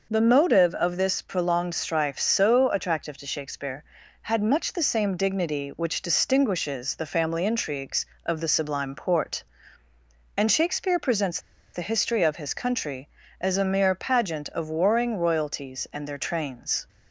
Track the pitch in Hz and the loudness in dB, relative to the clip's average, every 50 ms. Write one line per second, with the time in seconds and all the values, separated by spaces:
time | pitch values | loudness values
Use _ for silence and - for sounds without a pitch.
0 | _ _ 214 220 226 233 240 277 330 339 247 196 180 170 165 - 165 180 175 175 | _ _ 2 4 6 8 8 6 6 6 6 6 6 4 4 0 0 0 2 0
1 | 190 190 - - - - - 185 175 175 170 175 175 180 165 - - - 165 156 | 0 0 0 -4 -8 -4 -2 0 2 2 2 2 0 -2 -4 -6 -4 -2 0 0
2 | 151 143 135 - - - - - 196 220 240 254 269 247 - 190 - 185 165 151 | 0 0 -2 -4 -2 -2 2 2 4 4 6 4 4 2 0 -2 0 -2 -2 -2
3 | - 151 139 - 143 139 - 147 139 - - - 143 139 131 147 - _ - - | -4 -10 -12 -10 -10 -8 -8 -8 -8 -10 -10 -8 -6 -6 -6 -8 -12 _ -20 -20
4 | - - _ _ - - 226 220 208 214 262 330 - - - 339 - - - 220 | -20 -20 _ _ -4 -2 0 2 4 2 2 2 0 -2 -4 -2 -2 0 0 0
5 | 208 202 185 165 190 196 190 196 180 151 151 143 143 143 139 - 170 165 - - | 0 0 0 0 0 0 2 0 0 0 -2 -4 -4 -6 -4 -4 -4 -2 -4 -4
6 | - 175 - - - - 262 277 277 220 190 - - 151 139 123 127 - - - | -4 -2 0 -2 2 2 4 4 4 2 0 -2 -2 -4 -6 -4 -4 -6 -6 -6
7 | 160 - - 170 165 165 165 165 180 214 233 220 - - 147 139 135 - - - | -6 -2 0 0 0 0 0 0 0 0 0 -2 -2 -4 -6 -6 -6 -6 -6 -6
8 | - _ - _ _ - 165 156 165 156 - 156 156 151 147 143 139 135 135 - | -6 _ -14 _ _ -4 -2 -2 -2 -2 0 -2 0 -2 -2 -2 -2 -4 -6 -6
9 | - - 180 160 - - - - - _ _ _ - - - _ _ _ _ _ | -2 0 2 2 0 -2 -6 -10 -10 _ _ _ -20 -20 -20 _ _ _ _ _
10 | _ _ _ _ _ _ _ - 214 214 - - 320 349 - - - 381 359 339 | _ _ _ _ _ _ _ 0 0 2 2 2 0 0 -2 -4 0 0 0 0
11 | - 277 226 190 202 180 170 - - _ - _ _ _ - 180 170 - 226 220 | 2 0 0 0 0 -2 -2 -6 -12 _ -20 _ _ _ -10 -8 -6 -4 -2 -2
12 | - - 233 214 175 156 151 - 151 - - - - 247 247 - - 147 135 127 | -2 -2 0 2 2 2 0 -2 -8 -8 -8 -4 -2 -2 -2 -2 -4 -6 -6 -8
13 | 143 _ _ - - - - _ - 190 185 190 196 190 190 196 196 190 185 - | -10 _ _ -20 -20 -20 -10 _ -2 -2 0 0 0 2 2 2 2 2 2 0
14 | - - 262 240 226 175 165 151 147 - - 170 160 156 156 160 180 202 226 233 | 0 0 2 2 2 0 -4 -6 -6 -6 -6 -6 -4 -2 0 2 4 4 4 2
15 | 240 240 226 185 170 170 165 160 151 143 - - 143 131 131 - - - - 147 | 2 0 0 0 2 2 2 2 0 -2 -4 -8 -8 -10 -8 -10 -10 -8 -8 -8
16 | 147 143 143 139 - - 175 165 156 139 127 120 - - - - - _ _ _ | -6 -6 -6 -6 -4 -4 -2 -2 -2 -4 -8 -10 -6 -4 -4 -4 -6 _ _ _
17 | _ _ | _ _